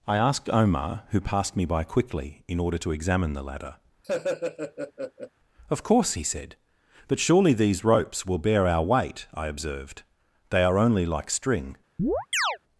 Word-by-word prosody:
I 105 - +2
asked 140 +6 +1
Omar, 110 -6 +2
who - - 0
passed 100 -1 -2
me 95 -3 0
by 80 -2 -1
quickly 80 - -4
in 90 -2 -4
order 85 -1 -1
to 85 0 -4
examine 85 +1 -1
the 70 -1 -8
ladder. 70 +1 -11 1.9
"Of - - -2
course," - - +4
he - - -5
said. - - -4 0.5
"But - - 0
surely 170 -2 +6
these 105 -5 +2
ropes 110 -4 +2
will 90 -1 -1
bear 105 +1 +3
our 85 -2 +2
weight!" - - 0
I 80 0 -6
observed. 70 -2 -8 0.5
"They 90 - +4
are 90 +2 +4
only 105 -6 +4
like 75 -4 -4
string." 65 -1 -1
90 Hz, 155 wpm, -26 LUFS, 80-105 Hz, 1.9 s, surely